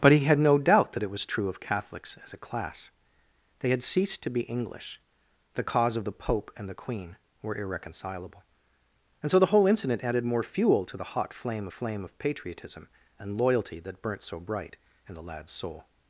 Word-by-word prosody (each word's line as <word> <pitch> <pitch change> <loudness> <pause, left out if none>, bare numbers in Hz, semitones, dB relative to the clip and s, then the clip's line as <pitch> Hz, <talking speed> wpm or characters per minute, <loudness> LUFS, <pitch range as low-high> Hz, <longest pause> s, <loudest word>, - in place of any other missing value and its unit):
But 140 - +11
he 150 0 +9
had 145 +1 +6
no 145 -1 +8
doubt 140 - +6
that 120 - -3
it 100 - -3
was 100 0 -1
true 105 -3 -1
of 95 - -6
Catholics - - -5
as - - -13
a - - -16
class; - - -7 0.7
they 125 - 0
had 125 -1 +2
ceased 190 +7 +2
to - - -3
be 120 -1 0
English; 120 -1 -7 0.5
the - - -3
cause 120 -1 +3
of 115 -3 -3
the 105 - -3
Pope 105 +1 -3
and 105 -4 -9
the 95 - -8
Queen 95 -4 -9 0.2
were 105 -1 -5
irreconcilable; 95 -1 -8 0.8
and 150 - -2
so 185 - +8
the 190 0 +5
whole 210 -2 +8
incident 135 - +2
added 120 0 +1
more 120 -1 +1
fuel - - +3
to - - -11
the - - -6
hot - - -3
flame 110 -5 -6
flame 105 +2 -6
of 85 - -15
patriotism 145 - -6 0.3
and 100 +1 -8
loyalty 120 -9 +2
that 95 +2 -12
burnt 105 -3 -5
so 85 - -6
bright 95 +2 -7 0.3
in - - -13
the 80 - -14
lad's 80 -2 -10
soul. - - -5
110 Hz, 205 wpm, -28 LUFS, 95-125 Hz, 0.8 s, But